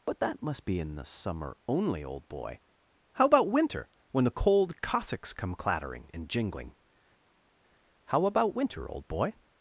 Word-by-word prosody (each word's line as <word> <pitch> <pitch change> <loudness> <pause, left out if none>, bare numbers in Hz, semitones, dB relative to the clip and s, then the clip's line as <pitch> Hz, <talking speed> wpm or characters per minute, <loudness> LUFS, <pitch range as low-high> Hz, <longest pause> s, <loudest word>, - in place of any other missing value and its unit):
"But - - -4
that - - -1
must 150 -3 -4
be 95 -3 -1
in 75 -2 -6
the 70 -4 -10
summer 75 -2 -5
only, 75 - 0
old 70 +1 -10
boy. - - -9 0.5
How 260 - +6
about 290 0 +8
winter, 305 +2 +2 0.2
when 130 -1 +4
the 120 - +4
cold 195 - +3
Cossacks - - -1
come 90 -2 -6
clattering 65 -8 -3
and 85 -1 -10
jingling? 95 - -3 1.3
How 185 - +3
about 200 +1 +3
winter, 275 - -3
old - - -10
boy?" - - -1
110 Hz, 160 wpm, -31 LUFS, -, 1.3 s, about